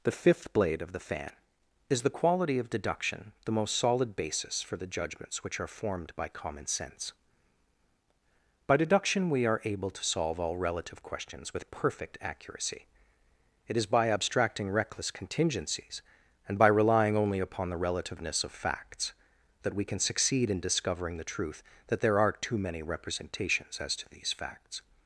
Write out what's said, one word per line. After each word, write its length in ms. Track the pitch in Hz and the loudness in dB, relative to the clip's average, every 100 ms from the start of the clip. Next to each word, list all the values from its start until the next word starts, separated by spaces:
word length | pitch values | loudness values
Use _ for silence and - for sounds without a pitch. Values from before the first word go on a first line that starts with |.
"The 80 | - | 0
fifth 400 | - 175 170 - | 4 4 4 2
blade 300 | 110 90 80 | 2 2 0
of 120 | 85 | -6
the 60 | 90 | -12
fan 320 | - 78 71 - _ _ _ _ _ | -8 -8 -8 -16 _ _ _ _ _
is 140 | 127 | 0
the 80 | 135 | 0
quality 480 | - 165 180 175 127 | 2 2 4 2 0
of 140 | 117 | 0
deduction 640 | 113 98 80 - - 107 _ | -2 -2 -2 -4 -6 -14 _
the 60 | - | -2
most 240 | 110 104 | 0 0
solid 400 | - 120 123 123 | 2 2 2 0
basis 480 | 98 78 - - - | -2 -4 -4 -4 -8
for 120 | - | -6
the 120 | 90 92 | -8 -6
judgments 560 | 90 85 - - - | -4 -6 -8 -10 -10
which 160 | 98 - | -8 -6
are 80 | 82 | -8
formed 440 | - 110 92 78 | -6 -6 -4 -8
by 120 | - 78 | -8 -8
common 380 | - 85 71 | -6 -10 -8
sense. 480 | - - 69 - - _ _ _ _ _ _ _ _ _ _ _ _ _ _ _ | -6 -6 -6 -10 -14 _ _ _ _ _ _ _ _ _ _ _ _ _ _ _
"By 120 | - 143 | 4 4
deduction 520 | 160 196 - 202 180 | 6 4 4 0 2
we 160 | 135 | 2
are 160 | 120 110 | 2 2
able 280 | 110 101 95 | 0 -4 -4
to 120 | - | -4
solve 360 | - 95 82 82 | -4 0 -2 0
all 180 | 85 87 | -2 0
relative 460 | 87 85 - - | -2 -2 -8 -16
questions 500 | - - - 71 76 | -10 -10 -10 -12 -10
with 160 | - - | -10 -10
perfect 480 | - 135 - - - | -2 -2 -2 -12 -8
accuracy. 680 | 90 - - - - - - _ _ _ _ _ _ _ - | -10 -10 -14 -8 -8 -8 -16 _ _ _ _ _ _ _ -2
"It 80 | |
is 120 | 113 101 | -2 2
by 220 | 120 113 | 4 4
abstracting 600 | 104 - 127 113 - 101 | 2 2 2 2 0 0
reckless 400 | 104 104 - - | 0 0 -6 -8
contingencies, 880 | - 95 - 165 110 76 - - - _ _ _ _ - | -8 -6 0 2 0 -4 -8 -8 -14 _ _ _ _ -6
and 100 | 101 | 6
by 120 | 107 | 8
relying 480 | 107 107 113 107 107 | 8 6 6 4 4
only 240 | 104 95 | 2 0
upon 280 | 92 - 90 | -2 -4 -4
the 80 | 85 | 0
relativeness 680 | 87 90 - 80 80 - | 0 -2 -4 -8 -4 -4
of 80 | 82 | -6
facts, 640 | - 85 - - - - - _ _ _ _ | -4 -4 -4 -8 -8 -8 -8 _ _ _ _
that 100 | 101 | -4
we 140 | 98 101 | -2 -2
can 120 | 98 | -2
succeed 520 | - - - 131 117 | -2 2 2 2 2
in 100 | 92 | 0
discovering 560 | 90 - 101 87 85 85 | 0 0 0 -2 -4 -4
the 80 | |
truth 380 | 80 - 82 - - - - | -8 -4 -6 -6 -20 -20 -6
that 160 | 110 | 2
there 160 | 113 101 | 4 6
are 140 | 107 | 4
too 260 | - - 113 | 2 -4 -2
many 240 | 95 82 | -2 -4
representations 960 | 78 82 - - 98 - 92 - - - | -4 -6 -4 -8 -8 -6 0 0 -2 -10
as 160 | 73 - | -6 -6
to 100 | - | -8
these 240 | - - | -10 -8
facts. 480 | - 67 - _ - _ _ | -6 -8 -10 _ -16 _ _